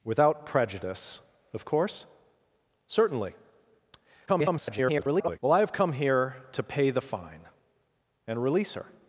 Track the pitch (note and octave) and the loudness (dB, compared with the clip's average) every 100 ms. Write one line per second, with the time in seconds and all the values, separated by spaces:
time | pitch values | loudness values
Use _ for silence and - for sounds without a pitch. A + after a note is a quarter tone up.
0 | A2+ A2+ D3+ D3+ - C3+ A2+ F#2+ F#2 F#2+ | 0 4 4 4 0 0 0 -2 -8 -8
1 | - - _ _ _ - - D3+ G3 - | -10 -14 _ _ _ -12 -2 -2 -2 -6
2 | - - _ _ _ _ _ _ _ - | -16 -20 _ _ _ _ _ _ _ 2
3 | A3 C3 F#2+ - - _ _ _ _ - | 2 0 -6 -8 -20 _ _ _ _ -20
4 | _ _ - F#3 D#3+ E3 - G#2+ C3 D3 | _ _ -2 2 2 0 -4 0 0 2
5 | C3+ E3+ - E3+ C3+ F3 G#3 - F3+ C#3 | 2 0 0 -2 2 4 2 2 0 2
6 | C#3 C3 C3 B2+ - - A#2+ C#3+ C#3 B2+ | 2 2 0 -4 -10 -8 -6 0 0 0
7 | - G2+ D#2 D#2+ - _ _ _ _ _ | -4 -10 -10 -20 -20 _ _ _ _ _
8 | _ _ - A2+ C3 E3+ G3+ - - - | _ _ -8 -2 0 0 -2 -8 -12 -18